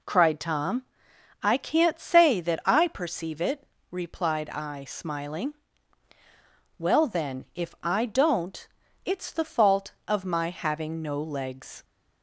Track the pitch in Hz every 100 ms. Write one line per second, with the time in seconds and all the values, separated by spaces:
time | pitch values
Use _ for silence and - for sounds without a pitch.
0 | - 190 165 156 165 151 151 240 _ _
1 | _ _ _ _ 202 262 - 320 339 -
2 | - 339 330 202 170 165 - 247 339 -
3 | 170 - 165 151 185 294 _ _ _ 180
4 | 170 - 170 156 156 - 151 143 139 -
5 | 160 147 147 156 262 - _ _ _ _
6 | _ _ _ _ _ _ _ _ 165 254
7 | 302 180 147 131 - - 170 - 170 196
8 | 240 254 311 214 175 - - _ _ _
9 | - 381 - - 311 - 202 196 196 _
10 | - 202 185 170 165 175 156 151 156 160
11 | 156 143 156 139 131 131 - - _ _
12 | _ _